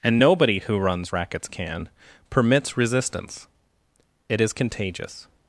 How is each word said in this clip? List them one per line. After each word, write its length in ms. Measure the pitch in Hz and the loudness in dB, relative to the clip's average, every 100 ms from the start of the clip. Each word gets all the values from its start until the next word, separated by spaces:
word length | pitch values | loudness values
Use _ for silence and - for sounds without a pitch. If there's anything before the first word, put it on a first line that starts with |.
And 180 | 120 117 | 2 6
nobody 420 | 135 180 135 95 | 6 6 2 2
who 180 | - 104 | -2 0
runs 360 | 95 90 90 | 0 0 -4
rackets 360 | 90 87 82 - | -4 -4 -8 -10
can 420 | - 85 82 - _ - - _ | -10 -8 -6 -10 _ -20 -20 _
permits 460 | - 117 139 - - | 2 4 2 0 -2
resistance. 720 | 117 127 - - - - - _ _ _ _ _ _ _ _ | 0 0 -2 -8 -12 -18 -20 _ _ _ _ _ _ _ _
It 120 | 110 | 0
is 120 | 110 | 0
contagious. 760 | - 120 - 98 87 - - - _ | 0 -4 -2 -6 -6 -12 -14 -20 _